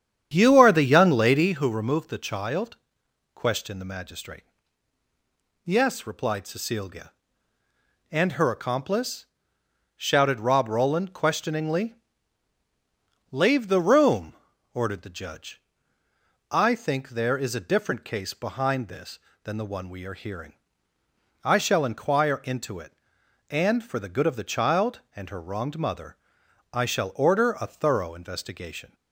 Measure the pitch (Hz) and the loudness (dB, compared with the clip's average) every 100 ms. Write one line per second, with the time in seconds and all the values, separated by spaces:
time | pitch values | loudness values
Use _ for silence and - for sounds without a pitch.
0 | _ _ _ 160 240 277 240 160 135 147 | _ _ _ 4 8 10 10 8 6 8
1 | 185 127 113 139 180 151 143 110 110 156 | 8 6 6 6 2 0 -2 -2 -2 -2
2 | - 110 - 101 104 156 233 - _ _ | -4 -10 -8 -6 -4 -6 -8 -14 _ _
3 | _ _ _ - 120 107 - 98 92 95 | _ _ _ -4 -2 -2 -6 -10 -10 -10
4 | 90 90 - - _ _ _ _ _ _ | -12 -14 -16 -18 _ _ _ _ _ _
5 | _ _ _ _ _ _ - 202 262 - | _ _ _ _ _ _ -2 0 0 -2
6 | - - 123 101 - - - 110 95 82 | -12 -4 -4 -4 -6 -12 -6 -6 -6 -14
7 | - _ _ _ _ _ _ _ _ _ | -20 _ _ _ _ _ _ _ _ _
8 | _ 156 180 139 147 107 - 127 135 208 | _ -2 -2 2 0 0 -4 -4 -2 -4
9 | 254 - - _ _ _ _ _ _ _ | -4 -10 -18 _ _ _ _ _ _ _
10 | - 147 139 117 113 135 120 110 135 160 | 0 2 2 0 2 2 2 0 2 0
11 | 190 - 156 156 - 156 156 165 226 - | -4 -2 -2 0 -6 -4 -2 -2 -4 -10
12 | _ _ _ _ _ _ _ _ _ _ | _ _ _ _ _ _ _ _ _ _
13 | _ _ _ 131 196 285 208 190 170 285 | _ _ _ 0 2 2 2 0 6 6
14 | 285 110 80 - _ _ _ 120 113 98 | 6 2 -4 -20 _ _ _ -4 -2 -4
15 | 101 87 90 78 - - _ _ _ _ | -10 -12 -12 -12 -18 -20 _ _ _ _
16 | _ _ _ _ _ 156 214 233 - 135 | _ _ _ _ _ 2 2 2 -2 -4
17 | - 117 117 135 131 117 87 202 - - | -4 -2 0 0 -2 -4 0 -2 0 -8
18 | - 107 95 - 110 131 135 131 110 - | -6 -6 -6 -8 -10 -2 -2 -2 -6 -12
19 | 85 - _ _ - 107 104 98 92 92 | -16 -20 _ _ -8 -8 -6 -6 -8 -12
20 | 92 92 107 92 78 _ _ _ _ _ | -12 -10 -10 -10 -14 _ _ _ _ _
21 | _ _ _ _ 131 196 - 185 131 110 | _ _ _ _ -2 0 2 0 0 -4
22 | - 143 151 139 - 127 - 92 76 _ | 0 0 2 -2 -6 -8 -8 -12 -14 _
23 | _ _ _ _ _ 147 190 233 - - | _ _ _ _ _ -2 0 0 -4 -8
24 | 95 95 156 120 98 - 120 170 226 - | -4 0 0 -2 -6 -2 0 2 -2 -6
25 | _ - 90 95 85 101 135 160 143 85 | _ -16 -12 -12 -8 -6 -6 -4 -6 -6
26 | 78 _ _ _ _ _ _ 120 123 - | -12 _ _ _ _ _ _ -4 -2 -2
27 | 98 - 143 190 240 - 107 - 151 120 | -4 0 2 2 0 -2 -10 -2 0 0
28 | 85 85 87 90 - 90 85 - - _ | -2 -10 -10 -10 -10 -12 -12 -14 -18 _
29 | _ | _